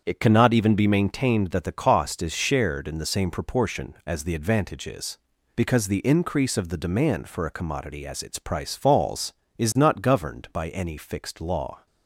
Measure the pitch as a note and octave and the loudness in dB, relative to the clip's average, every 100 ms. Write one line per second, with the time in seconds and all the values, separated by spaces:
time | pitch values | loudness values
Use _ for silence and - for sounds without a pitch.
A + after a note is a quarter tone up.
0 | - F2 A#2 A2 A#2+ A2+ G#2+ G2+ G#2 G2+ | -6 2 6 8 8 6 4 4 4 4
1 | G2 - C3 A2+ F#2 F#2 F2+ - C3+ G#2 | 2 0 0 0 0 -2 -4 -2 2 2
2 | D2+ - E2 - - C#3 G2 C#2+ D#2 D#2 | 2 -4 -6 -2 0 2 2 -2 -6 -6
3 | D#2 G#2 F#2 - - B2+ G#2 - C2 - | -4 -2 -2 -4 -4 -2 -2 -4 -10 -12
4 | - E2 D#2+ E2 D#2 A2 F2+ C#2 - - | -8 -6 -4 -4 0 0 0 -8 -12 -10
5 | - - _ _ _ - A#2 B2 G2 G2 | -10 -12 _ _ _ -4 2 2 2 0
6 | A#2+ D#3 F3 D3+ C3 - E2+ E2+ F2 G2 | 2 2 2 -2 0 -2 -4 -4 -2 0
7 | D#3 F2 A1+ - D#2+ - E2+ C#2+ - D2 | 0 -2 -6 -6 -6 -4 -6 -6 -8 -12
8 | C#2 C2 - - - E2 C#2+ - C3+ C3+ | -10 -10 -12 -12 -6 -6 -4 -2 2 4
9 | A#1 - - _ _ - A#2 B2+ D3+ G#2+ | 2 -4 -10 _ _ -4 0 4 4 4
10 | B2 C3 D2+ A#1 - - D#2+ - F2 D2+ | 2 2 0 -10 -10 -8 -6 -4 -6 -6
11 | - D#2+ - - E2 E2+ C2 - _ _ | -10 -10 -10 -10 -4 -4 -4 -10 _ _